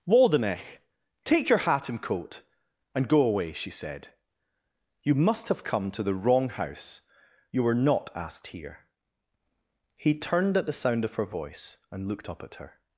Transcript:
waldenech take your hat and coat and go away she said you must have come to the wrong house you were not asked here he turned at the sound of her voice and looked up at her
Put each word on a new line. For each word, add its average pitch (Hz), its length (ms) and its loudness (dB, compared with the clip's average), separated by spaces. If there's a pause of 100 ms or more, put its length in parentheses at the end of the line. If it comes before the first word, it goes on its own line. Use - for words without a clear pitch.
waldenech 165 720 4 (440)
take 320 240 4
your 226 120 4
hat 147 300 0
and 117 120 -6
coat - 420 -6 (520)
and 131 120 0
go 151 140 6
away 101 320 0
she - 160 -6
said 73 400 -8 (960)
you 147 120 2
must 180 340 2
have - 140 0
come 98 280 -2
to 104 120 -4
the 98 120 0
wrong 123 340 2
house - 520 -6 (500)
you 127 120 0
were 117 120 2
not 127 400 2
asked 82 320 -8
here 76 420 -14 (1040)
he 151 220 2
turned 185 400 0
at 185 100 0
the 151 60 -2
sound 117 320 2
of 110 100 -6
her 107 100 -2
voice 78 540 -8 (120)
and 98 160 -6
looked 101 220 -6
up 85 140 -10
at - 120 -14
her - 240 -18 (180)